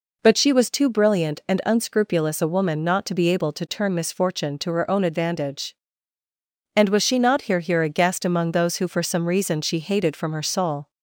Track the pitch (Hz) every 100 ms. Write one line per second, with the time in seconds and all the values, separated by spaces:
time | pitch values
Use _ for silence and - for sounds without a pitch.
0 | _ _ 220 220 285 254 240 - 277 214
1 | 208 196 156 156 - 185 - 226 - 214
2 | - 175 156 156 160 180 190 151 165 190
3 | - 175 170 180 156 - 170 - 202 170
4 | 165 - 185 - 151 143 180 170 - 196
5 | 180 156 170 170 143 139 - _ _ _
6 | _ _ _ _ _ _ _ - 202 208
7 | - 254 240 285 - 180 160 170 160 147
8 | 180 - 180 175 170 170 175 - 175 185
9 | 170 170 170 185 196 156 - 165 151 202
10 | 170 - 160 156 147 - 175 143 147 _